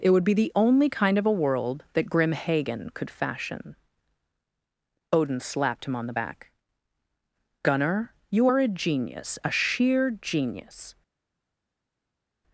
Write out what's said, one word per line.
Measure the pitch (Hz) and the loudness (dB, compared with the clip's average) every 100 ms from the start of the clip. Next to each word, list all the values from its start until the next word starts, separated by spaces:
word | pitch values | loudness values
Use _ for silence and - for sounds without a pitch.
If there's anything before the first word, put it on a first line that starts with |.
It | 185 | 6
would | 185 | 4
be | 180 | 4
the | 202 220 | 2 2
only | 196 226 262 285 | 2 4 6 4
kind | - 196 202 | 2 2 4
of | 208 | 2
a | |
world | 208 143 127 120 139 - | 2 2 2 0 -4 -2
that | 170 - | -2 0
Grim | 165 160 | 0 2
Hagen | 156 - 160 135 117 82 | 0 -2 -2 -2 -6 -8
could | - - | -8 -8
fashion." | - 139 135 - - - - _ _ _ _ _ _ _ _ _ _ _ _ _ | -4 -6 -4 -8 -10 -12 -18 _ _ _ _ _ _ _ _ _ _ _ _ _
Odin | 165 147 127 | 0 2 -2
slapped | - 139 139 117 | -4 -2 -2 -2
him | - | -6
on | 123 117 | -6 -4
the | 117 | -6
back. | 104 - - _ _ _ _ _ _ _ _ _ _ _ | -6 -10 -20 _ _ _ _ _ _ _ _ _ _ _
"Gunnar, | - 139 147 202 233 _ _ | 0 2 0 -2 -6 _ _
you | 202 | 2
are | 254 262 | 2 2
a | 262 | 0
genius, | 180 180 139 107 64 - - | -2 -2 -2 -4 -8 -12 -8
a | - | -4
sheer | - - - 247 262 262 | -2 -2 0 0 2 0
genius." | 208 - 160 127 95 - - - - _ _ _ _ _ _ _ _ _ _ _ _ _ _ _ | -4 -4 -2 -2 -6 -14 -20 -20 -20 _ _ _ _ _ _ _ _ _ _ _ _ _ _ _